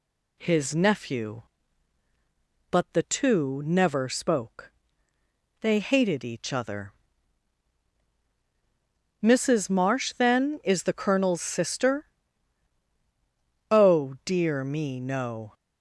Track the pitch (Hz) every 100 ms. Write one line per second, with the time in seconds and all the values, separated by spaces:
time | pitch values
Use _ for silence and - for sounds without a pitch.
0 | _ _ _ _ - 165 135 151 196 208
1 | - 123 107 110 - _ _ _ _ _
2 | _ _ _ _ _ _ _ 180 - 170
3 | - - 269 202 135 135 147 180 185 139
4 | 131 - - 151 110 - - _ _ _
5 | _ _ _ _ _ _ 220 214 - 269
6 | 226 139 123 113 - 131 107 101 98 _
7 | _ _ _ _ _ _ _ _ _ _
8 | _ _ _ _ _ _ _ _ _ _
9 | _ _ 214 254 - 233 - 190 185 262
10 | - - 247 247 277 302 - 190 - -
11 | - 190 190 175 - - 165 - 254 277
12 | - _ _ _ _ _ _ _ _ _
13 | _ _ _ _ _ _ _ 214 202 165
14 | 135 135 - 185 165 139 135 147 147 127
15 | 127 135 120 113 107 _ _ _